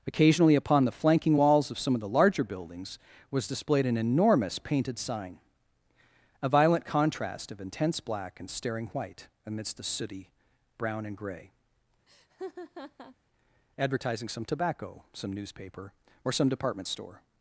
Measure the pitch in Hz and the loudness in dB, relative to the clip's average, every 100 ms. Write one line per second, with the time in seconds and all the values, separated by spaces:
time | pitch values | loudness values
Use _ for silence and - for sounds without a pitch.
0 | - - 156 156 165 143 - 147 127 - | -6 6 6 8 6 6 6 4 4 2
1 | 156 160 160 151 147 147 135 117 - 120 | 4 4 4 4 6 4 2 -6 -2 -2
2 | 104 123 190 190 107 95 82 87 92 - | 0 4 4 4 -4 -6 -10 -12 -12 -14
3 | _ - _ 135 - 135 - 143 131 117 | _ -20 _ -4 -4 -8 0 2 2 0
4 | 113 135 220 180 92 - - 143 127 120 | 2 4 6 4 2 -6 -2 -2 -2 -6
5 | - 110 92 87 _ _ _ _ _ _ | -6 -6 -8 -14 _ _ _ _ _ _
6 | _ _ _ _ 139 143 156 170 - 151 | _ _ _ _ 2 4 6 2 0 0
7 | 151 - 98 95 - 98 95 - 156 - | 0 0 -8 -8 -14 -12 -12 -2 -2 -2
8 | - 104 92 - 92 - 123 113 113 139 | -6 -6 -6 -14 -14 -8 -6 -6 -6 -8
9 | 95 - - _ - 107 104 - 104 - | -10 -14 -20 _ -10 -8 -8 -10 -10 -8
10 | 113 95 92 _ _ _ _ - 113 110 | -8 -10 -16 _ _ _ _ -6 -6 -4
11 | 107 98 101 90 - _ _ _ _ _ | -8 -8 -10 -10 -16 _ _ _ _ _
12 | _ _ _ _ 359 - 339 - 277 _ | _ _ _ _ -14 -12 -16 -16 -18 _
13 | 262 _ _ _ _ _ _ - 139 131 | -20 _ _ _ _ _ _ -6 -4 -2
14 | 131 113 117 - 110 147 170 - 95 90 | -4 -6 -8 -8 -6 -4 -4 -4 -12 -14
15 | _ - 101 101 101 - 95 - 98 _ | _ -10 -8 -8 -10 -14 -16 -14 -18 _
16 | _ _ 131 - 135 127 131 95 92 - | _ _ -6 0 0 0 -4 -4 -10 -10
17 | 95 - _ _ | -12 -18 _ _